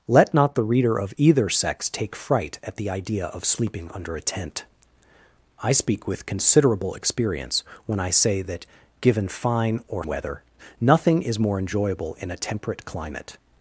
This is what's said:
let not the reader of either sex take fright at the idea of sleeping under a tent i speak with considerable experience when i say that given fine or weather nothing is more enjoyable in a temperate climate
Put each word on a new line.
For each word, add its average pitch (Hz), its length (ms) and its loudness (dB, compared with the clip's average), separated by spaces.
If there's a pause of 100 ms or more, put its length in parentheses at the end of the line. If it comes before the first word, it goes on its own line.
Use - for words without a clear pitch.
let 131 260 6
not 143 220 4
the 120 80 2
reader 113 340 2
of 98 200 -4
either 143 320 6
sex - 400 -2
take - 260 -6
fright 101 480 -2
at - 140 -10
the 101 120 -4
idea 95 380 -4
of - 180 -10
sleeping 90 480 -4
under 82 220 -8
a 76 60 -6
tent - 440 -8 (960)
i 113 120 2
speak - 340 0
with 98 180 -6
considerable 101 720 2
experience 80 680 -2 (220)
when 104 140 -2
i 90 100 -2
say 98 320 2
that 87 240 -8 (340)
given 107 280 4
fine 113 600 0
or 92 180 -6
weather 71 360 -6 (380)
nothing 160 420 4
is 113 160 -2
more 101 220 0
enjoyable 95 580 -2
in 90 140 -8
a 87 40 -8
temperate - 480 -6
climate 78 540 -10 (240)